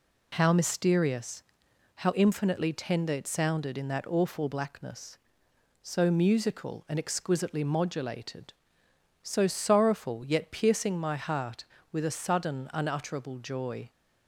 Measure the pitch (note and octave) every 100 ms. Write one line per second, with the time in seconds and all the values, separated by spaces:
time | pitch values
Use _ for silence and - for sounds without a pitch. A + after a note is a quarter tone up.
0 | _ _ _ - E3 F3 - - F#3 F3+
1 | D#3 B2 - - _ _ _ _ _ -
2 | F#3 - G#3 G3 G3 F3+ D#3+ D3+ - F3
3 | E3 C#3+ - - D#3+ D#3+ C#3+ C3 C#3 C3+
4 | - E3+ F3 - C#3+ C#3 C#3+ - B2+ B2
5 | - - _ _ _ _ _ _ - -
6 | F3 E3+ F3+ A3 G#3+ - D3+ D3+ - D3+
7 | - - - F3 F3+ D3+ D3 D#3+ F3 E3
8 | B2+ A#2 - - - _ _ _ _ _
9 | _ _ - - F#3+ - - G#3 A3 G#3
10 | - A#2 C3+ D#3 - - A3 G#3+ G#3+ F3+
11 | D#3 D3 - D3+ B2 A2+ - _ _ D#3+
12 | D#3 - - F3+ F3 C3+ C3 D#3+ D3+ C#3+
13 | - D3 C3 B2+ A#2+ C3 B2+ A2+ A#2+ _
14 | _ _